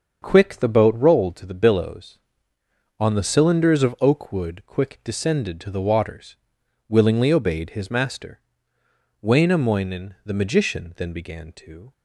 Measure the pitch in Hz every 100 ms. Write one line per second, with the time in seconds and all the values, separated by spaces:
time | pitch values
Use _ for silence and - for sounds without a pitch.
0 | _ _ - 190 196 - 120 110 107 113
1 | 147 156 92 - 92 92 113 95 78 82
2 | - _ _ _ _ _ _ _ _ _
3 | 110 104 90 - 160 170 165 151 131 123
4 | 131 151 - 98 85 85 _ - 135 -
5 | - - 160 156 101 85 101 95 98 110
6 | 104 - - _ _ _ _ _ _ 110
7 | 110 110 131 160 98 82 82 110 98 120
8 | 131 - - - _ _ _ _ _ _
9 | _ _ 104 131 170 180 120 101 92 92
10 | 95 - 104 101 98 170 - 92 85 -
11 | 87 85 82 82 80 - - 80 120 _